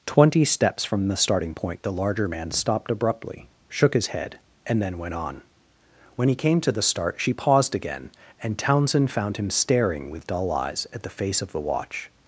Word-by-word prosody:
Twenty 150 Hz, +2 st, +7 dB
steps 145 Hz, -, +2 dB
from 100 Hz, -2 st, -1 dB
the 100 Hz, -, -1 dB
starting 90 Hz, -4 st, +2 dB
point 85 Hz, +2 st, -7 dB
the 100 Hz, -, -3 dB
larger 100 Hz, +3 st, -1 dB
man 80 Hz, -1 st, -7 dB
stopped 110 Hz, +6 st, 0 dB
abruptly, 115 Hz, 0 st, -3 dB, 0.2 s
shook -, -, +3 dB
his -, -, +2 dB
head, -, -, -8 dB, 0.3 s
and 115 Hz, -2 st, +1 dB
then 95 Hz, -3 st, -4 dB
went 85 Hz, 0 st, -8 dB
on. 85 Hz, 0 st, -7 dB, 0.7 s
When 125 Hz, +2 st, +2 dB
he 130 Hz, -, +3 dB
came 155 Hz, +5 st, +2 dB
to 150 Hz, -4 st, +2 dB
the 110 Hz, -, -4 dB
start 85 Hz, -4 st, +2 dB
she 125 Hz, -, +1 dB
paused 135 Hz, +1 st, +3 dB
again, -, -, -7 dB, 0.3 s
and 110 Hz, -2 st, -4 dB
Townsend 140 Hz, +1 st, +3 dB
found 105 Hz, -4 st, -3 dB
him 100 Hz, -2 st, -3 dB
staring 95 Hz, -, +2 dB
with 80 Hz, +2 st, -13 dB
dull 90 Hz, -1 st, -3 dB
eyes 75 Hz, -, -2 dB
at -, -, -11 dB
the -, -, -9 dB
face 100 Hz, -1 st, -1 dB
of -, -, -9 dB
the -, -, -4 dB
watch. -, -, -5 dB
105 Hz, 200 wpm, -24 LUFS, 90-130 Hz, 0.7 s, Twenty